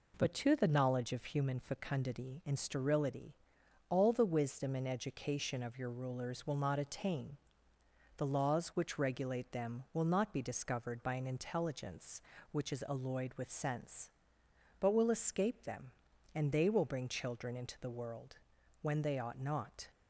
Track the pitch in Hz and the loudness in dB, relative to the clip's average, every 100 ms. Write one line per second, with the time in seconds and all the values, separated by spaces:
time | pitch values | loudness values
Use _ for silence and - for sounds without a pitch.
0 | _ - - - 277 302 196 147 131 131 | _ 0 0 2 2 4 6 6 6 4
1 | 123 127 - 147 135 127 - 135 - 139 | 0 -4 -2 0 0 -2 -4 -8 -2 -2
2 | 127 123 127 135 - 139 - 139 131 151 | -2 -4 -8 -8 -4 -2 0 0 4 4
3 | 143 123 117 - _ _ _ _ _ 180 | 2 -2 -12 -18 _ _ _ _ _ 4
4 | 214 233 214 160 139 - 135 131 131 127 | 6 6 4 4 2 0 -2 0 -2 -2
5 | 135 - - 143 - 127 120 123 123 120 | -4 -6 -2 -2 -2 -4 -6 -6 -6 -4
6 | 127 123 123 123 - 143 139 143 143 - | -6 -4 -4 -4 -2 0 2 0 -2 -2
7 | 196 156 117 143 _ _ _ _ _ _ | -2 -2 -6 -14 _ _ _ _ _ _
8 | - - 143 139 139 156 165 - 170 - | -20 -4 2 4 4 2 0 -2 -2 0
9 | 135 127 131 123 - 123 117 120 131 160 | 0 0 -2 -2 -4 -6 -4 -6 -4 0
10 | 160 180 214 139 123 123 - 123 123 120 | 4 4 2 -2 -2 -6 -2 -4 -2 -4
11 | 131 131 131 127 - 170 170 - - - | -2 -2 -4 -6 -4 -2 -2 -4 -10 -10
12 | - - - - - 147 - 135 - 139 | -14 -16 -16 -20 -4 -4 -2 -4 -2 -2
13 | 131 131 131 - 127 - 143 120 - - | 0 -2 -2 -6 -8 -4 -2 -2 -6 -16
14 | - _ _ _ _ _ _ - 196 220 | -16 _ _ _ _ _ _ 2 4 4
15 | 226 220 - - 202 - - 107 131 _ | 4 2 0 0 0 0 -8 -10 -12 _
16 | _ _ _ 156 147 156 175 220 139 131 | _ _ _ 0 2 4 4 4 2 -2
17 | 127 - 127 120 123 123 123 - 127 120 | -4 -4 -4 -4 -6 -6 -8 -8 -8 -6
18 | 120 117 127 - _ _ _ - 151 151 | -6 -8 -12 -20 _ _ _ -4 0 2
19 | 147 135 117 - 135 151 104 - - _ | 2 0 -2 -4 -2 -2 -2 -10 -16 _